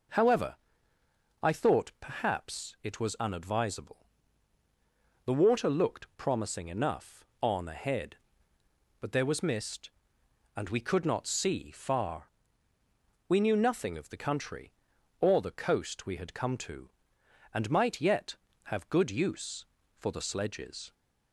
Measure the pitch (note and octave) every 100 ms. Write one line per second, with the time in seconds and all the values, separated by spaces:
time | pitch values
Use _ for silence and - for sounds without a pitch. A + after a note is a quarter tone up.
0 | _ - A#3 A3+ D2 - _ _ _ _
1 | _ _ _ _ D#3+ D#3 A#3+ B2+ - _
2 | - - G#3+ A2 - - - - A2 -
3 | A2+ - A2+ F2+ F2 G#2+ A2+ E2+ C#2 -
4 | _ _ _ _ _ _ _ _ _ _
5 | _ _ - C3 G3+ A#3+ E3+ C#3+ D3 -
6 | - - - A#2+ G#2 - E2+ F#2 C#3+ D2+
7 | - - _ _ A#2+ G2 E2 D#2+ C#3 B2
8 | D2+ - _ _ _ _ _ _ _ _
9 | A#2 C3 C3 D#3 F3 A2 - - - _
10 | _ _ _ _ _ - G#2 A#2 A2+ F#3
11 | E3 A2+ - - A#2 G2 C#2 - - C3
12 | F#2 D#2+ - _ _ _ _ _ _ _
13 | _ _ _ F#3+ G#3+ G#3+ A#3+ A#3 F#2+ D#2+
14 | C#2+ - - C#3+ - B1+ C2 _ _ _
15 | _ _ F3+ F#3 F2+ - - C3 - -
16 | - E2+ F2+ - B2+ B2+ - C#2+ C2 _
17 | _ _ _ _ - A2 G#2+ E3 A#3+ -
18 | D#3 G#3 - - _ _ - G2+ - D#3+
19 | E3+ G2+ F#3+ - - - - _ _ _
20 | G#2+ E2 - F#2+ G#2 - B1+ - - _
21 | _ _ _